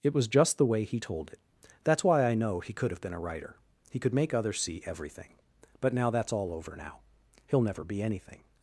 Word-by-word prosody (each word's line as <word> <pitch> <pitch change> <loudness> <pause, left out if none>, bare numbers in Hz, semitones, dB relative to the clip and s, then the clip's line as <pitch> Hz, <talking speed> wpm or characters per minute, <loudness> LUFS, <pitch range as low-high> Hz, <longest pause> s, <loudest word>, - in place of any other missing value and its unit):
It 145 0 +3
was 135 -6 +3
just 145 +8 +6
the 145 - +6
way 110 -3 +2
he 115 +2 -4
told 80 -9 -7
it. - - -19 0.5
That's 155 +2 +4
why 160 -8 +6
I 120 -1 +3
know 110 -6 0
he - - -10
could - - -2
have - - -9
been 90 -3 -7
a - - -8
writer. 85 -2 -8 0.3
He 130 - -5
could 125 0 0
make 155 +2 +2
others 110 -3 0
see - - -3
everything. - - -11 0.5
But 130 -1 +2
now 120 -1 +2
that's 115 -1 -1
all 100 -5 -2
over 80 0 -10
now. - - -13 0.5
He'll 135 -4 +3
never 100 -4 -3
be 105 -1 -5
anything. 105 -4 -6
115 Hz, 235 wpm, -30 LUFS, 100-130 Hz, 0.5 s, just